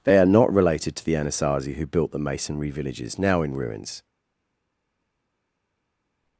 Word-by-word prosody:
They 100 - +6
are 95 - +7
not 110 +7 +6
related 90 -6 +2
to - - -9
the 80 - 0
Anasazi 70 -2 -2
who 80 +2 -5
built 70 - -1
the 70 - -7
masonry 75 +1 -5
villages 65 -2 -8
now 95 -3 +2
in 70 -3 -5
ruins. 70 - -8
75 Hz, 140 wpm, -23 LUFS, 70-90 Hz, -, are